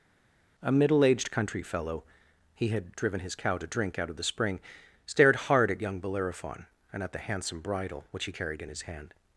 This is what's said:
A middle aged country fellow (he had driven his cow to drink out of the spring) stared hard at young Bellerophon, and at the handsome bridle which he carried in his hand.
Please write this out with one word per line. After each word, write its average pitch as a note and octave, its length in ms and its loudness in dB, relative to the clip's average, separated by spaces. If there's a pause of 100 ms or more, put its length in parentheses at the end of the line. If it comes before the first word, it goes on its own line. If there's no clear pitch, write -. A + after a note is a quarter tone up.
(640)
A B2+ 80 2
middle C#3+ 340 8
aged C3 240 4
country G#2 320 -2
fellow D#2+ 420 -4 (520)
(he A#2 140 -2
had F#2+ 260 -4
driven G2 240 -2
his F2+ 160 -8
cow F#2 240 0
to - 80 -8
drink G2 320 -2
out E2+ 100 -4
of D#2+ 60 -10
the - 80 -8
spring) G2+ 360 -2 (460)
stared C3+ 300 6
hard B2 340 4
at F#2+ 120 -2
young G2 180 -4
Bellerophon, F#2 680 -4 (260)
and G2+ 120 -6
at F2+ 80 -6
the F2+ 80 -8
handsome F#2 400 -6
bridle F#2 500 -6
which - 160 -6
he G2 60 -8
carried D#2+ 320 -6
in D2+ 100 -12
his D2+ 140 -12
hand. D2 320 -12 (220)